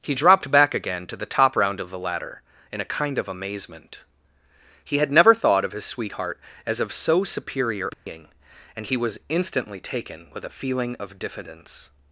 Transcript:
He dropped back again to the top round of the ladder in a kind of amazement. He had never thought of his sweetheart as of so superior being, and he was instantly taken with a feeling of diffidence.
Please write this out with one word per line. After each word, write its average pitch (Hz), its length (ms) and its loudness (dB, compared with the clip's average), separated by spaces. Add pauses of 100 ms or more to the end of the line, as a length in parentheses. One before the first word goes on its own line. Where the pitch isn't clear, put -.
He 143 140 -2
dropped 165 340 6
back 143 240 6
again 90 340 -4
to 113 80 -8
the 104 120 -8
top 135 280 4
round 101 240 2
of 90 120 -8
the 92 80 -6
ladder 87 420 -6 (300)
in 107 100 -6
a - 140 -6
kind 143 240 -2
of 101 80 -4
amazement. 92 760 -10 (800)
He - 140 -2
had 147 140 2
never 180 240 8
thought 101 280 4
of 95 100 -6
his 107 120 -6
sweetheart 95 540 -6 (260)
as 113 140 -2
of 110 120 -2
so 175 320 2
superior 117 640 -4
being, 82 420 -10 (480)
and 110 100 -8
he 131 120 0
was 117 220 -2 (100)
instantly 143 500 -2
taken 85 540 -8
with 101 100 -8
a 90 60 -8
feeling 127 460 -4
of 101 220 -10
diffidence. 85 720 -12 (220)